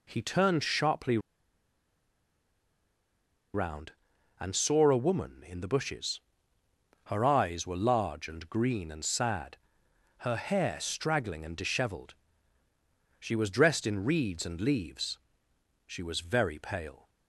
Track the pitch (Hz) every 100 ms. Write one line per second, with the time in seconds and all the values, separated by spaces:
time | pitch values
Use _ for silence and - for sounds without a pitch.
0 | - 117 - 175 190 165 - - 151 -
1 | - 117 - _ _ _ _ _ _ _
2 | _ _ _ _ _ _ _ _ _ _
3 | _ _ _ _ _ 101 87 76 78 _
4 | _ _ _ _ 90 92 - 151 151 127
5 | 139 180 73 67 - 90 92 135 - 57
6 | - - _ _ _ _ _ _ _ _
7 | - 104 127 139 92 85 - 87 113 120
8 | 95 76 - 80 82 110 123 117 80 78
9 | - - 120 95 67 - _ _ _ _
10 | _ _ 123 110 - 196 139 73 - -
11 | 160 156 107 78 78 82 90 - 123 85
12 | 65 - _ _ _ _ _ _ _ _
13 | _ _ - 113 104 101 160 - 113 101
14 | 104 165 113 82 87 82 117 139 80 -
15 | - - _ _ _ _ _ _ - -
16 | 85 78 85 123 95 76 - 95 76 65
17 | _ _